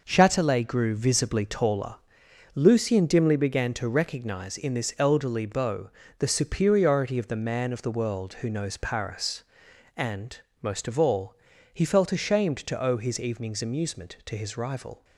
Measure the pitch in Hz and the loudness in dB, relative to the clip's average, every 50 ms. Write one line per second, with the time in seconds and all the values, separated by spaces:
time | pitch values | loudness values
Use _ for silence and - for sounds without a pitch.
0 | _ - - - 185 185 - 190 170 147 131 123 117 - - 123 117 113 107 107 | _ 0 6 6 8 8 6 2 2 2 2 0 0 0 0 0 2 2 0 2
1 | 117 127 123 - 127 - 117 110 104 104 - - 120 107 104 101 104 - - - | 2 2 2 2 0 0 0 -2 -2 -2 -2 0 0 0 0 -2 -4 -8 -12 -16
2 | _ _ _ _ _ _ - - - - _ 139 143 190 240 226 - - 233 214 | _ _ _ _ _ _ -20 -20 -20 -10 _ 6 8 8 8 8 4 4 4 4
3 | 175 147 - 170 160 156 151 139 143 139 131 135 123 123 117 - 123 117 117 147 | 4 6 4 4 6 6 4 4 2 0 2 0 0 0 -2 -2 -4 0 0 0
4 | 165 - - 127 120 110 98 92 92 95 - - - 139 127 120 113 - - - | 0 0 -6 -8 -8 -8 -8 -8 -10 -12 -10 -6 -6 -4 -4 -2 -4 -4 -2 0
5 | 143 143 147 151 139 131 117 113 110 104 - 131 131 117 101 95 95 98 _ - | 2 2 2 2 0 -2 -2 -4 -4 -4 -4 -4 -2 -2 -4 -6 -10 -14 _ -20
6 | - - _ _ 143 135 - - 151 - - - 190 202 208 202 185 151 143 139 | -20 -20 _ _ -2 -2 0 -2 -2 -4 0 0 2 4 4 4 4 4 4 2
7 | 135 123 127 123 110 - 117 110 110 113 117 120 123 123 123 113 - 120 110 117 | 0 0 -2 -4 -4 -4 -6 -4 -2 -2 -2 -2 -2 -4 -4 -4 -6 -4 -2 -2
8 | 113 110 101 95 95 95 - - - 117 107 104 101 101 - - - - 127 110 | -2 -2 -2 -4 -6 -10 -10 -8 -6 -4 -4 -4 -4 -6 -6 -6 -6 -4 -4 -4
9 | 101 92 - - - - - - _ _ _ _ - - - - _ _ _ - | -4 -6 -8 -6 -6 -6 -8 -8 _ _ _ _ -20 -20 -20 -20 _ _ _ -6
10 | 143 117 104 98 104 123 - - _ _ _ _ - 107 98 - - 127 113 143 | -6 -6 -6 -8 -10 -12 -14 -18 _ _ _ _ -6 -6 -6 -4 -8 -4 0 2
11 | 160 139 107 95 92 - _ _ _ _ _ _ _ _ _ - 170 - - 196 | 2 2 2 -2 -4 -10 _ _ _ _ _ _ _ _ _ -2 -2 2 4 2
12 | 180 - 190 175 - - 208 214 208 170 135 - - - 139 - 127 131 123 113 | 2 2 -2 -4 -2 0 0 2 2 0 -2 -4 -6 -8 -6 -2 -2 -2 -2 -2
13 | 107 120 113 - - 123 117 - 117 110 107 107 120 113 123 151 170 156 - - | -2 -6 -6 -4 -6 -6 -6 -6 -8 -8 -6 -6 -6 -4 -4 -4 -4 -6 -6 -12
14 | 87 87 - _ _ - 113 101 107 104 - 117 117 131 139 123 - - - _ | -14 -16 -18 _ _ -12 -10 -8 -8 -8 -6 -8 -6 -6 -8 -10 -10 -14 -16 _
15 | _ _ _ | _ _ _